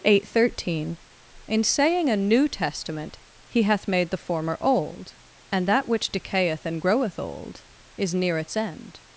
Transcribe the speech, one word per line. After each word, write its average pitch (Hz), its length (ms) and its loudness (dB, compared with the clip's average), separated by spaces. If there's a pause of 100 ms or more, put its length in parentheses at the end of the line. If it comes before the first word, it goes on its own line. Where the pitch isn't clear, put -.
Eight 208 240 4
thirteen): 165 720 0 (480)
"In 220 160 0
saying 320 460 2
a 226 80 2
new 214 320 4
(testament), 156 680 -6 (280)
he 233 180 2
hath 202 220 2
made 180 260 0
the - 120 -6
former 160 360 -2
old: 185 560 0 (340)
and 185 160 0
that 220 220 2
which 226 240 -2
decayeth 180 540 -2
and 165 140 -4
groweth 202 380 0
old, 80 460 -10 (320)
is 185 180 -2
near 180 240 0
its - 180 -6
end." 185 440 -6 (160)